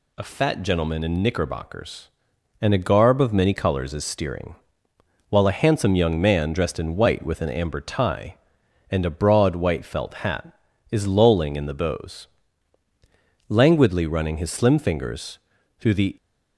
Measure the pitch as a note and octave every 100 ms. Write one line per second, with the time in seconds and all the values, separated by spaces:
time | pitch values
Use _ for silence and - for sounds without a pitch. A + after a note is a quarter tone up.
0 | _ - - - C#3 - F#2 E2+ D#2 D#2+
1 | D#2+ E2+ G#2+ - D2 B1 - G1+ G1+ -
2 | - _ _ _ _ _ G#2+ G2 F2+ G2+
3 | A#2 C3 B2+ G#2 F#2 G2 F2+ C2+ C2+ D2
4 | - - D2 - - - _ _ _ _
5 | _ _ _ G2+ G2 - D#3+ D#3 G#2 F#2
6 | E2 D#2+ G2+ F#2 D2+ E2 F2 - D#2+ E2+
7 | A2 C2+ D2+ E2 D#2+ C2 E2+ D2 - -
8 | A#2 G#1+ - - _ _ _ _ _ F#2+
9 | F2 D#2 G#2 G#2+ G2 F2 F2 E2 - D2+
10 | A#1+ - G#2 C#2+ E3 _ _ _ _ A2+
11 | G2+ F#2+ A#2 G2 D2+ D2 D2 C#2+ E2 A1+
12 | - - - _ _ _ _ _ _ _
13 | _ _ _ _ _ G#2+ D3 E3 A#2 F2
14 | D#2+ D#2+ D#2 D#2 E2+ - A#2+ D3+ - D#2
15 | B1 B1 - - _ _ _ _ A#2 G2
16 | G2 - _ _ _